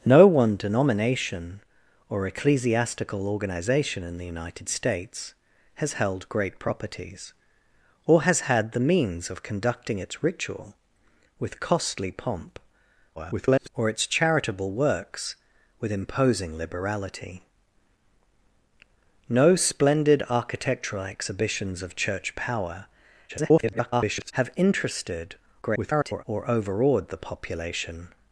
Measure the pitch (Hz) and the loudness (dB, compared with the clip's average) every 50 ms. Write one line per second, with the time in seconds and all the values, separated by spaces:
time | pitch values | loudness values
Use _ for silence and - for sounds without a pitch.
0 | _ 117 131 156 190 202 170 139 120 110 104 95 - 101 104 120 143 143 110 101 | _ 8 10 12 12 10 10 6 4 4 2 0 -2 0 2 2 2 2 2 2
1 | 107 120 131 - - - - 87 85 85 92 101 - _ _ _ _ _ _ _ | 0 0 0 -2 -4 -6 -8 -8 -10 -12 -12 -14 -18 _ _ _ _ _ _ _
2 | _ _ 113 101 95 95 - - - 143 147 131 120 123 110 117 120 - - - | _ _ -4 -4 -4 -4 -6 0 2 2 2 4 2 2 2 2 0 -2 -4 -8
3 | 110 - - 98 98 101 104 101 104 98 90 85 87 110 131 151 139 - - 101 | -6 -6 -4 -4 -4 -4 -2 -2 -4 -4 -4 -4 -2 0 0 0 0 -2 -6 -8
4 | 87 85 87 87 87 87 82 82 82 85 - - 95 - - - - 131 104 87 | -8 -8 -8 -10 -10 -8 -8 -8 -10 -10 -12 -12 -8 -8 -8 -2 -2 -2 -2 -2
5 | 92 - - - - - - _ _ _ _ _ _ _ _ - 156 143 - - | -6 -10 -14 -14 -14 -14 -18 _ _ _ _ _ _ _ _ -6 -6 -4 -2 -2
6 | 113 98 95 95 - _ - 107 101 92 - - - - 113 - - 104 - - | -2 -2 -2 -4 -8 _ -4 -2 -2 -2 -6 -6 -6 -6 -4 -4 -8 -10 -10 -12
7 | 90 90 95 - - - _ _ _ _ _ _ _ _ _ _ _ _ _ _ | -14 -14 -14 -16 -18 -20 _ _ _ _ _ _ _ _ _ _ _ _ _ _
8 | _ - 160 165 139 180 175 - - - 127 113 107 113 - 120 123 147 185 185 | _ 6 6 6 6 4 2 2 2 2 2 2 2 0 0 0 2 4 4 2
9 | 135 98 85 85 85 - 92 - - - 107 98 98 120 120 - - - 117 95 | 2 0 -2 -6 -8 -10 -10 -10 -8 -6 -6 -2 -2 -2 -2 -2 -6 -6 -6 -6
10 | 92 - - - - 165 190 - - - 98 98 - 101 - _ _ _ _ _ | -6 -8 -8 -2 -2 -2 -2 -2 -8 -8 -8 -10 -12 -16 -20 _ _ _ _ _
11 | _ _ _ _ _ _ _ _ 123 101 - - - - 175 160 - - - - | _ _ _ _ _ _ _ _ -8 -8 -6 -10 0 0 2 2 2 -4 -6 -6
12 | 101 92 - - - 127 107 85 87 - _ - _ _ _ _ _ _ _ _ | -6 -6 -8 -6 -4 -4 -4 -4 -8 -14 _ -20 _ _ _ _ _ _ _ _
13 | _ _ _ 80 78 85 - 95 - - 131 135 - - _ - 113 110 107 - | _ _ _ -12 -8 -6 -6 -2 2 2 2 2 0 -4 _ -2 -2 -2 -2 -2
14 | - - - - 165 160 160 147 - - 98 92 - 101 95 113 147 143 101 85 | -4 -2 0 0 2 2 2 2 0 -2 -6 -4 -6 -4 -2 0 2 2 0 0
15 | 98 _ - - - - - _ _ _ _ _ _ _ _ _ - 107 104 98 | -4 _ -12 -10 -10 -10 -12 _ _ _ _ _ _ _ _ _ -6 -4 -4 -4
16 | 92 - - 135 135 127 117 95 95 80 78 80 82 82 90 87 92 101 107 104 | -6 -4 0 2 2 2 2 0 -4 -8 -6 -8 -8 -6 -6 -4 -4 -2 -2 -4
17 | 98 92 - - - 98 92 95 _ _ _ _ _ _ _ _ _ _ _ _ | -6 -8 -10 -12 -14 -14 -14 -16 _ _ _ _ _ _ _ _ _ _ _ _
18 | _ _ _ _ _ _ _ _ _ _ _ _ _ _ _ _ - _ _ _ | _ _ _ _ _ _ _ _ _ _ _ _ _ _ _ _ -20 _ _ _
19 | _ _ _ _ _ - 120 123 139 170 185 175 - - - _ 143 139 147 151 | _ _ _ _ _ 0 4 6 6 6 6 6 2 -2 0 _ 2 4 4 4
20 | 151 147 147 135 - - 120 120 120 - - - - 143 127 - - - 107 98 | 6 6 4 4 4 0 0 0 0 -2 -8 -4 -2 -2 -2 -2 -4 -8 -6 -6
21 | 95 98 95 - - - 98 95 110 104 - - 107 95 92 87 92 87 - - | -8 -8 -8 -8 -8 -8 -2 -2 -2 -2 -2 -4 -6 -6 -6 -8 -10 -10 -6 -4
22 | - - 98 92 - - - - - - 123 110 92 85 85 90 98 _ _ _ | -2 -2 -2 -4 -6 -8 -8 -6 -6 -4 -2 -2 -4 -4 -6 -12 -16 _ _ _
23 | _ - _ _ _ - - - 151 - 156 160 - 113 - 123 120 - - 120 | _ -20 _ _ _ -16 -6 -6 4 6 6 6 6 0 0 -2 -2 0 2 2
24 | 113 101 - - - - - 131 127 - - - 180 196 190 - - 120 - - | 2 2 -2 -4 -8 -4 -2 -2 -2 -2 0 2 2 2 4 2 -2 -4 -4 -6
25 | - - 90 82 82 87 - - _ _ _ _ - - 107 107 101 - 151 151 | -6 -6 -6 -6 -6 -10 -14 -20 _ _ _ _ -2 -2 0 0 0 0 0 0
26 | 143 - 104 90 - - 107 104 - - 120 113 101 98 95 104 127 143 135 101 | 0 0 -4 -8 -6 -6 -6 -4 -2 0 0 0 0 -2 0 2 4 4 4 2
27 | 78 - 95 - - - - - - - 92 82 82 85 85 - - - 82 82 | 0 -4 -10 -10 -8 -10 -10 -10 -8 -8 -8 -6 -6 -6 -6 -6 -8 -8 -10 -14
28 | 87 87 - _ _ _ | -14 -18 -20 _ _ _